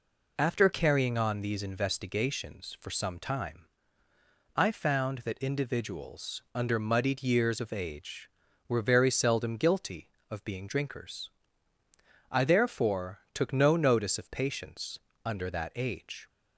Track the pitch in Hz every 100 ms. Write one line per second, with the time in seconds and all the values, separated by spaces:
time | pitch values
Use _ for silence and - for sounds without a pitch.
0 | _ _ _ - 156 - 196 - 160 143
1 | 127 117 110 104 104 101 98 95 98 -
2 | 92 104 127 - 76 - - - 107 -
3 | 98 87 - 135 85 - _ _ _ _
4 | _ _ _ _ _ - 196 - 151 139
5 | 131 135 117 113 135 139 127 120 110 82
6 | 65 - - - _ 120 120 113 110 117
7 | 131 131 127 120 117 110 120 107 87 73
8 | - - - _ _ _ _ 120 107 123
9 | 131 - 123 113 117 113 160 190 - 82
10 | - _ _ 104 - 92 98 143 143 -
11 | - - - _ _ _ _ _ _ _
12 | _ _ _ 127 131 180 240 - 113 95
13 | 90 95 _ - 135 131 147 170 143 117
14 | 98 - - - 135 - 92 - - -
15 | _ _ 117 104 92 85 82 - 127 85
16 | - - - _ _